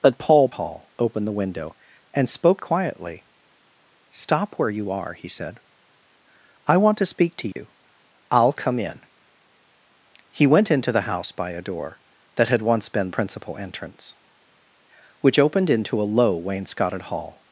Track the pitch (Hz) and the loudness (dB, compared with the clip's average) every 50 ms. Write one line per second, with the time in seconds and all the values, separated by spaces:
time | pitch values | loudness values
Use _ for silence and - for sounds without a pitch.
0 | - 139 120 _ - - 156 147 135 123 - - 87 80 78 - - _ _ - | 4 4 2 _ 2 4 6 6 6 4 0 -6 -8 -8 -10 -14 -20 _ _ -2
1 | 120 113 - 107 104 107 104 104 98 95 87 82 78 78 - _ _ _ _ _ | -2 -2 0 -2 -4 -2 -2 -2 -2 -2 -4 -6 -10 -10 -12 _ _ _ _ _
2 | _ _ - 143 131 123 - - - 170 196 - - - 160 185 190 139 - - | _ _ -2 -2 0 0 -2 2 2 2 2 2 -2 -4 -2 -2 -2 -4 -6 -8
3 | 90 85 82 - _ _ _ _ _ _ _ _ _ _ _ _ _ _ _ _ | -12 -12 -12 -12 _ _ _ _ _ _ _ _ _ _ _ _ _ _ _ _
4 | _ _ - - - - 156 151 202 - - - 143 110 104 107 104 98 95 98 | _ _ -8 -6 0 0 0 0 0 -4 -4 -2 -2 -2 -2 -4 -4 -4 -4 -4
5 | 87 82 90 - - 90 - - 85 76 110 - _ _ _ _ _ _ _ _ | -6 -8 -10 -10 -10 -8 -8 -6 -8 -10 -10 -14 _ _ _ _ _ _ _ _
6 | _ _ _ _ _ _ _ _ _ _ _ _ _ - 156 185 208 214 214 - | _ _ _ _ _ _ _ _ _ _ _ _ _ 2 4 6 6 4 4 2
7 | 202 - - - 175 170 _ - - 104 - 123 110 _ _ _ _ _ _ _ | -2 -2 2 0 0 0 _ -6 -8 -8 -8 -8 -14 _ _ _ _ _ _ _
8 | _ _ _ _ _ _ 123 120 117 127 151 - - 139 123 123 101 82 78 - | _ _ _ _ _ _ 4 4 4 4 2 0 -4 -2 -2 -2 -4 -6 -8 -12
9 | - _ _ _ _ _ _ _ _ _ _ _ _ _ _ _ _ _ _ _ | -20 _ _ _ _ _ _ _ _ _ _ _ _ _ _ _ _ _ _ _
10 | _ _ _ - _ _ _ - 151 135 143 185 214 - 165 135 117 - 113 110 | _ _ _ -20 _ _ _ 2 4 6 6 4 4 4 0 0 0 0 0 0
11 | 95 110 95 90 90 - - - 90 90 87 87 87 - 92 82 73 76 - _ | 0 0 -4 -4 -6 -8 -6 -6 -6 -6 -6 -8 -8 -8 -8 -8 -8 -10 -12 _
12 | _ _ _ _ _ _ _ - 117 110 127 110 110 110 117 110 - - - 107 | _ _ _ _ _ _ _ 0 2 2 2 2 4 2 2 2 0 -2 -2 -2
13 | 95 92 - - 104 95 - 104 - - 76 78 98 90 87 - - 80 - - | -2 -2 -2 -4 -4 -4 -6 -10 -10 -12 -10 -10 -10 -12 -12 -12 -14 -14 -12 -14
14 | - - - _ _ _ _ _ _ _ _ _ _ _ _ _ _ _ _ _ | -14 -14 -14 _ _ _ _ _ _ _ _ _ _ _ _ _ _ _ _ _
15 | _ _ _ _ - 135 - - 139 156 - 196 190 165 131 110 104 - - 107 | _ _ _ _ 2 4 4 4 2 4 2 0 2 2 0 0 0 -2 -2 -2
16 | 104 101 107 117 123 107 92 85 87 95 95 95 95 - - - 101 90 95 92 | -2 0 2 2 2 2 2 -2 -4 -6 -6 -6 -6 -6 -4 -2 -2 -2 -2 -6
17 | 87 - 98 82 80 - - _ _ _ | -8 -8 -8 -8 -8 -10 -16 _ _ _